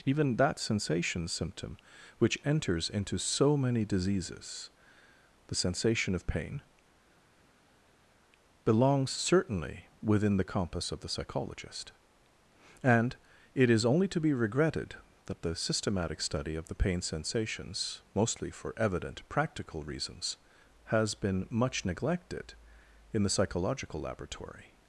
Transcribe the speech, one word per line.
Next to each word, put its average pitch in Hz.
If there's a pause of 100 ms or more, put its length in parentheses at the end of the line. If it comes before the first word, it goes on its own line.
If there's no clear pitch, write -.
Even 139
that 147
sensation 110
symptom - (420)
which 113
enters 143
into 98
so 143
many 120
diseases, 95 (760)
the -
sensation 101
of -
pain, - (2000)
belongs 135
certainly 87 (140)
within 104
the 95
compass 90
of 76
the -
psychologist - (920)
and 120 (360)
it 127
is 110
only 165
to 180
be 156
regretted 120 (300)
that -
the 85
systematic 90
study 78
of 80
the 98
pain 87
sensations, - (100)
mostly 98
for -
evident 82
practical -
reasons, - (460)
has 110
been 95
much 123
neglected - (580)
in 104
the 98
psychological 92
laboratory. - (100)